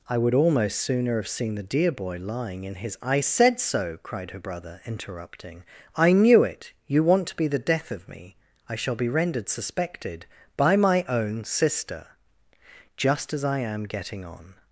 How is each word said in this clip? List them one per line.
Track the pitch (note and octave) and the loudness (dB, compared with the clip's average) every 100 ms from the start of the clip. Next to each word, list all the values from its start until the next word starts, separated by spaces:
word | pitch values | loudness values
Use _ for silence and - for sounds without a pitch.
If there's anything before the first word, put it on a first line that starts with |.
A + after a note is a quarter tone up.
| - | -2
I | A#2+ | 0
would | A#2+ | 4
almost | B2+ E3 C#3 G#2 - | 4 4 2 0 -2
sooner | - B2 B2 A2+ | -2 -2 0 -2
have | G2+ | -4
seen | - A2+ | -4 -4
the | G#2 | -6
dear | F#2+ C#3 F3 | -4 0 0
boy | B2+ F#2 F2 | -2 -8 -6
lying | F#2+ A#2+ A2+ F#2 | -8 -6 -8 -8
in | F#2+ | -10
his" | F#2 G#2+ - | -8 -8 -8
"I | B2+ C#3 | -2 0
said | C#3 - A#3+ A#3+ | 0 4 4 4
so!" | - A#2 F2 D#2+ | -2 -2 -2 -8
cried | - G#2 F2+ | -10 -10 -8
her | G2 | -10
brother, | F#2+ F2 E2+ F2 - | -8 -10 -10 -14 -10
interrupting. | A2 - F2 E2+ - F2+ E2+ - - - - | -10 -8 -12 -14 -16 -16 -16 -20 -20 -12 4
"I | E3+ | 6
knew | F#3 A3+ A#3 | 8 8 8
it. | G#2 - - _ _ | 6 -2 -18 _ _
You | C#3+ | 2
want | D#3+ F#3+ F3 | 6 4 2
to | - | -2
be | D#3 | -2
the | C#3 | 0
death | A#2+ D#3+ - | 0 -2 -2
of | F#2+ F2+ | -10 -10
me. | F2+ F2+ _ _ _ - | -16 -18 _ _ _ -10
I | A2+ | -6
shall | - A#2 | -4 -2
be | A#2+ | 0
rendered | D3 F3 C3+ G#2 | 0 0 -2 -4
Suspected, | - - - F3 - G2 E2+ - - _ - | -4 -4 -4 -4 -6 -10 -10 -16 -20 _ 0
by | C#3+ G3+ | 4 6
my | G3 F3+ | 4 2
own | F3 B2 G#2+ A2 | 2 -2 0 -4
sister. | G#2+ - D#3+ - - E2 - _ _ _ _ _ - - _ - | -4 0 2 0 -6 -12 -14 _ _ _ _ _ -20 -20 _ -2
Just | C3+ C#3+ - | 0 0 -2
as | D3 | -4
I | C#3 C#3 | -2 -2
am | A#2 G#2+ G#2 | -2 -4 -4
getting | G#2 F#2 G2+ | -6 -8 -10
on!" | F2 E2+ E2 G2 _ | -10 -14 -18 -20 _